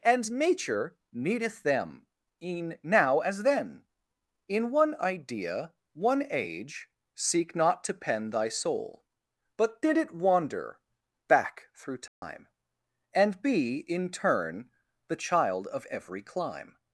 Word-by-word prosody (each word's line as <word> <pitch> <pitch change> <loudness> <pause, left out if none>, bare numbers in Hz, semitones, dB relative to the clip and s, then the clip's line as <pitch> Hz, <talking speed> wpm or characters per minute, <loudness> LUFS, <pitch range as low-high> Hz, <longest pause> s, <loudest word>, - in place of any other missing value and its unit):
And 235 -1 +4
Nature 330 +8 0 0.2
needeth 230 -2 -2
them 140 -1 -1 0.3
een 170 -1 -7
now 200 +9 +6
as 195 +3 -2
then; 280 +1 +1 0.6
In 225 +4 0
one 305 +1 +4
idea, 145 - -4 0.2
one 245 - +2
age, - - -5 0.2
seek 340 - +1
not 165 +1 +3
to 200 - -2
pen 110 - -3
Thy 110 -1 0
soul, - - -4 0.5
but 225 +1 0
did 315 0 +4
it 320 - 0
wander 180 -4 +1 0.5
back - - +4
through - - -9
time, - - -15 0.6
And 195 0 +3
be 140 - +1
in 180 +1 -2
turn 85 - -1 0.4
the - - -2
child 95 +1 +1
of - - -7
every 95 +3 -9
clime. - - -7
190 Hz, 125 wpm, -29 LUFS, 155-240 Hz, 0.6 s, now